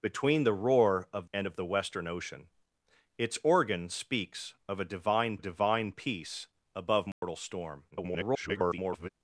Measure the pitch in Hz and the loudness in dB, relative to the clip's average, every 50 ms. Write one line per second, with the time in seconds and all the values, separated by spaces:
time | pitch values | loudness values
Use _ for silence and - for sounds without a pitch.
0 | - 104 - - - 139 151 156 143 117 104 95 104 127 135 127 113 101 95 92 | -4 -4 -2 0 2 4 4 4 4 4 2 4 4 4 6 8 8 6 4 2
1 | 90 _ - 101 87 85 - 101 98 95 85 - 92 87 98 98 92 - - 95 | 0 _ -8 -8 -8 -4 -4 -4 -4 -4 -4 -4 -4 0 0 0 0 0 -6 -6
2 | 85 85 85 87 - - - 69 73 _ _ _ _ _ _ _ _ _ _ _ | -4 -4 -6 -6 -6 -8 -12 -14 -18 _ _ _ _ _ _ _ _ _ _ _
3 | _ _ _ - 117 113 - - - 156 175 185 143 104 98 87 87 85 - - | _ _ _ -4 -4 -4 -4 0 4 4 6 6 4 2 -2 -4 -4 -6 -8 -10
4 | - _ 135 113 92 - - - - - - _ _ - 98 92 95 85 101 90 | -6 _ -2 -2 -2 -4 -8 -12 -12 -12 -16 _ _ -8 -6 -6 -4 -6 -6 -2
5 | 82 107 104 113 117 117 107 90 98 98 85 - 104 104 110 113 110 101 95 - | 0 2 2 2 2 0 -2 -4 -6 -10 0 2 2 4 4 2 0 -4 -6 -6
6 | - 143 113 85 78 - - - - _ _ _ _ _ _ 95 90 85 107 104 | -6 -4 -4 -4 -8 -10 -12 -12 -12 _ _ _ _ _ _ -8 0 4 4 4
7 | 90 98 95 _ 92 87 80 - - - - 92 85 80 76 71 - _ - - | 4 0 -6 _ -6 -6 -6 -8 -10 -10 -8 -8 -6 -8 -10 -12 -16 _ -10 -8
8 | 90 90 87 85 95 113 131 - - - 107 98 92 87 87 87 92 92 87 82 | -4 -4 -2 -2 0 0 -2 -2 0 -4 0 2 2 2 2 0 -2 -4 -4 -4
9 | 85 92 _ _ | -8 -12 _ _